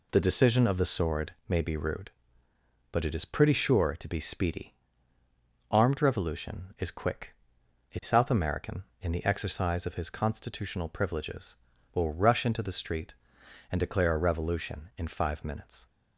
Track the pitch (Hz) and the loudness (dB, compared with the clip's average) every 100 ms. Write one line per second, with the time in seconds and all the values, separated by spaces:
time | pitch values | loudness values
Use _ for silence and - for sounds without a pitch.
0 | _ 101 90 - 127 117 117 92 90 - | _ 2 4 6 6 6 4 4 0 2
1 | 82 76 78 - - 85 78 78 78 78 | 2 0 -4 -8 -2 0 0 -2 -2 -4
2 | 101 _ _ _ _ _ _ _ _ 87 | -10 _ _ _ _ _ _ _ _ -4
3 | 78 76 - - 151 - - 117 80 73 | -2 -4 -6 2 4 4 2 2 2 -2
4 | 78 82 - - 87 - - _ _ _ | -6 -4 -4 -2 -2 -4 -14 _ _ _
5 | _ _ _ _ _ _ _ 107 120 139 | _ _ _ _ _ _ _ 4 4 4
6 | 143 117 82 76 - 82 92 - 87 - | 2 2 -2 -4 -8 -10 -12 -6 -6 -4
7 | 87 - - _ _ _ _ _ _ - | -6 -6 -14 _ _ _ _ _ _ -8
8 | - 175 175 113 78 76 - 92 - _ | 2 2 4 0 0 -4 -6 -10 -12 _
9 | 85 82 - 98 95 - 90 87 - - | -4 -2 -2 -2 -2 0 0 0 -4 -6
10 | 82 - 110 - - - 101 95 80 - | -8 -2 -2 -2 -8 -8 -6 -6 -6 -4
11 | 98 78 - - - - _ _ _ 90 | -2 -2 -6 -10 -12 -14 _ _ _ -2
12 | 80 78 107 120 120 113 101 - - 82 | -2 4 4 4 0 -2 -4 -6 -4 -6
13 | 80 - _ _ - - - 90 - 98 | -6 -18 _ _ -20 -20 -6 -2 0 2
14 | 85 80 87 82 80 85 - 76 76 - | 2 4 2 0 -2 -2 -4 -10 -12 -8
15 | 82 - 78 76 - 73 - - - _ | -8 -2 -2 -2 -8 -10 -12 -16 -18 _
16 | _ | _